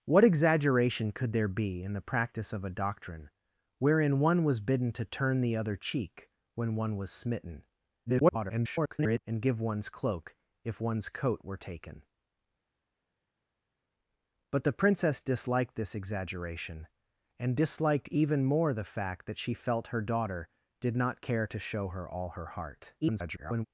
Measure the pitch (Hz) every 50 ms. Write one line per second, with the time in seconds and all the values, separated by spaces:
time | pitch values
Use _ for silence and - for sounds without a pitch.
0 | _ - 147 190 226 233 170 143 160 160 160 160 143 143 131 123 120 123 - -
1 | 113 107 - - 135 117 110 113 107 101 92 107 107 98 92 87 92 98 101 98
2 | - - - 120 117 - _ 113 101 - - 101 95 95 90 101 98 101 101 -
3 | - - 85 80 76 73 _ _ _ _ _ _ _ _ _ _ 123 143 156 156
4 | 151 143 139 135 143 160 175 175 160 151 131 110 101 131 135 123 123 120 110 -
5 | 113 - - - 139 131 131 131 123 120 113 110 107 107 104 - - - - 143
6 | 98 - _ - - _ _ _ _ _ _ - 117 113 110 110 110 110 107 98
7 | 98 95 - - - 120 120 - - 85 80 73 - _ _ _ _ _ _ _
8 | _ 117 123 123 143 147 - 113 104 95 110 117 117 - - 165 156 - - -
9 | 151 110 113 117 _ - 113 110 107 131 120 110 113 113 107 104 101 - - -
10 | - 123 98 85 - - _ _ _ _ _ _ _ 117 107 - 113 117 113 113
11 | 101 - - - - 131 104 - - 80 98 - - - 87 78 - 82 - -
12 | - _ _ _ _ _ _ _ _ _ _ _ _ _ _ _ _ _ _ _
13 | _ _ _ _ _ _ _ _ _ _ _ _ _ _ _ _ _ _ _ _
14 | _ _ _ _ _ _ _ _ _ _ - 139 - 147 123 - 190 202 202 -
15 | - 160 131 - _ - 127 - - 123 123 127 127 - _ - 107 - - 104
16 | 95 95 104 98 95 90 92 90 87 85 85 82 - - 82 80 80 - _ _
17 | _ _ _ _ _ _ _ - 123 127 123 120 160 151 - - 156 151 151 143
18 | _ - 139 143 156 143 151 139 135 131 143 156 170 151 127 107 98 - - 110
19 | 101 92 92 - - - 104 - - - 117 - - 127 117 117 113 - - 117
20 | 107 107 117 117 113 101 92 85 85 _ _ _ _ _ _ _ - 123 113 123
21 | 123 127 - _ - - 120 113 110 - - 104 - - - 107 101 92 87 95
22 | 87 - - 90 92 87 - 90 82 - - 92 82 73 64 _ - - _ _
23 | 151 156 113 101 90 80 87 - 73 76 117 117 110 _